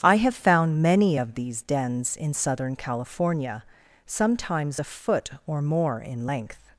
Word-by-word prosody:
I 185 +3 +9
have 250 +3 +3
found 165 -8 +4
many 175 -2 +5
of 120 -2 -3
these 120 -2 -5
dens 125 -2 -1
in 155 -2 -4
southern 130 -2 -1
California 125 -1 -3 0.4
sometimes 165 - -1
a 150 - -2
foot - - -2 0.2
or 150 -2 -3
more 155 -5 0
in 120 0 -8
length. 130 -5 -6
145 Hz, 150 wpm, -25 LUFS, 125-170 Hz, 0.4 s, I